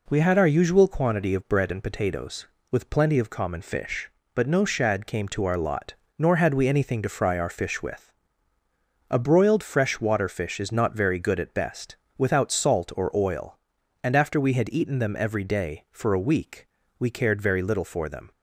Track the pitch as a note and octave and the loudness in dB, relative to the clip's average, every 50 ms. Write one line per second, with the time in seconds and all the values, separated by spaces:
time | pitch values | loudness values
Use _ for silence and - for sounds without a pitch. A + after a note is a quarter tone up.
0 | _ - C#3 D3 D#3+ F3+ F#3 G3+ F#3+ D#3 C#3+ E3 F3+ E3 F3+ G3 G3 F#3 - - | _ 0 2 2 4 4 4 4 4 4 4 4 2 4 6 4 4 4 4 -2
1 | C3+ A#2+ G#2+ G#2 G2 G2 F#2+ F#2+ - _ G#2 G2 F#2+ F2+ F2+ F#2+ - A2 - - | 0 0 0 0 0 0 -2 -2 -2 _ 0 2 2 0 -4 -6 -6 -8 -4 -2
2 | G#2+ F#2+ D#2+ C2 C2 - - - - _ _ _ _ _ - A#2+ - _ - D3 | -2 -2 -2 -4 -8 -10 -12 -14 -16 _ _ _ _ _ -4 -4 -2 _ 0 0
3 | D3+ D#3 D#3 B2+ A2 - - - G2+ F#2 E2+ E2 - - - D2 - - - - | 2 2 2 0 0 -2 -4 -6 -4 -4 -6 -8 -10 -6 -6 -6 -6 -6 -10 -10
4 | - - _ _ _ _ _ B2 A#2+ C3 E3 F#3+ G#3 G3 - - C3 A2 G2+ G2 | -10 -12 _ _ _ _ _ -2 0 2 2 2 2 0 0 0 0 0 0 -2
5 | G#2 - - A2 G2+ G2 - - G2+ F2+ F2+ F2 D#2+ D2+ C#2 - - - - _ | -4 -6 -4 -4 -4 -4 -4 -2 -2 0 0 0 -2 -2 -4 -6 -8 -12 -20 _
6 | _ _ _ - D3+ E3 F3+ D#3+ F3 D#3 C#3+ C3+ C3 B2+ C#3+ D3 C3+ - B2+ A2 | _ _ _ 0 2 2 4 4 2 2 2 2 2 2 2 0 0 0 -4 -4
7 | G2 G2+ - - A2 F#2 F2+ F2 E2+ F2 - - G2+ F2+ - - - C2+ - - | -4 -6 -2 0 0 0 2 0 -2 -4 -4 -6 -6 -4 -4 -6 -8 -8 -10 -12
8 | - _ _ _ _ _ _ _ _ _ _ _ _ _ _ _ _ _ _ _ | -18 _ _ _ _ _ _ _ _ _ _ _ _ _ _ _ _ _ _ _
9 | _ _ - B2+ A#2+ C#3 D#3+ F3+ G3 G#3 A3 G#3 - - - D3 C3 - - - | _ _ -2 -2 2 4 6 6 6 6 4 2 0 0 0 0 2 2 -2 -2
10 | A2+ G#2+ G#2+ G#2 G2 F2+ - - F2 - - - G2+ G2 A#2 A#2 A#2 - - A2 | 0 0 2 2 0 -2 -2 -6 -6 -6 -4 -6 -6 -2 0 0 0 0 0 0
11 | G#2 F#2+ F2+ F2+ F2+ G#2 F#2+ F2 D#2+ - _ G2+ E2+ - - - - - - _ | 0 0 0 0 0 0 0 0 -2 -4 _ -4 -4 -4 -8 -14 -16 -18 -20 _
12 | _ _ _ - C3+ B2+ D#3+ C#3 B2+ - - - - D3+ B2 F#2 F2 - - - | _ _ _ -2 0 2 2 0 0 0 -2 0 2 2 2 2 0 -4 -4 -4
13 | F#2 - - G#2 G2 F#2+ E2+ C2+ - - - _ _ _ _ _ _ _ _ _ | -4 0 0 0 0 0 -2 -4 -8 -12 -16 _ _ _ _ _ _ _ _ _
14 | - B2+ B2+ C#3+ D3 - - D3+ C3+ C3+ B2+ B2+ A2+ - - D#3+ E3+ - C#3+ B2+ | -4 2 2 2 2 2 0 0 0 2 2 0 -2 -2 -2 -4 -2 -2 -2 -2
15 | A#2 G#2 G2+ - G#2 A2 A2 G#2 G2 F#2+ G#2 G#2 F#2 D#2 D2+ - _ _ _ - | -2 -2 -2 -2 -2 -2 -2 -4 -4 -2 -2 -2 -2 -4 -8 -12 _ _ _ -4
16 | - A2+ G2 F#2 F#2 B2+ D#3+ A2 E2+ _ - - _ _ _ _ _ _ _ _ | 0 0 0 2 2 0 0 0 -2 _ -18 -20 _ _ _ _ _ _ _ _
17 | B2+ A#2+ - - C3+ A2 G#2 G2 G2+ G#2 F#2+ F#2 F2+ G2 A2 F#2+ E2 - - E2+ | -4 -4 -2 -2 0 0 0 0 0 0 0 0 0 -2 -2 -4 -4 -6 -6 -6
18 | D#2 D2 C#2+ - - - _ _ | -6 -6 -8 -12 -16 -18 _ _